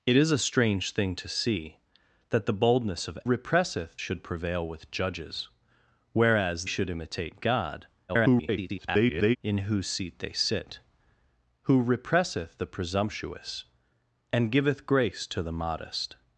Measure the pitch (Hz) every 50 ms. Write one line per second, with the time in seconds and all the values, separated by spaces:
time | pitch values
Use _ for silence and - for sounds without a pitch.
0 | _ - 123 135 156 160 156 120 - - - 131 120 110 101 92 90 - - -
1 | 101 95 90 - - 98 - - - 123 107 87 78 - - _ _ _ _ _
2 | _ _ _ _ _ _ - 117 104 - 113 98 113 117 120 131 120 104 87 -
3 | - - 80 - - 120 123 117 - - 160 175 180 - - - 85 - _ -
4 | - - 95 80 - - 90 80 87 85 87 87 82 82 82 80 - _ - -
5 | 92 95 85 82 76 - - - - - _ _ _ _ _ _ _ _ _ _
6 | _ _ _ 110 117 117 113 107 95 87 87 85 90 90 - - 98 87 87 82
7 | 80 80 - - 85 80 - - - 110 123 120 90 73 71 - - _ _ _
8 | _ - 90 - - 131 123 120 - - 107 101 95 90 101 90 - - 90 104
9 | 113 123 120 85 98 110 123 _ - 107 104 101 98 104 110 101 90 - - -
10 | 98 85 - _ - 76 78 - - - 113 87 - - - - _ _ _ _
11 | _ _ _ _ _ _ _ _ _ _ _ _ _ - 135 131 120 120 123 117
12 | - - 170 175 185 - - 98 85 80 _ - 92 - - - 92 85 90 98
13 | 107 107 - - - - 85 - - - - - - _ _ _ _ _ _ _
14 | _ _ _ _ _ _ - 120 120 110 113 143 139 143 135 - - - 139 135
15 | 123 98 - - - - - - 85 82 82 82 82 82 80 78 - - - -
16 | - - - _ _ _ _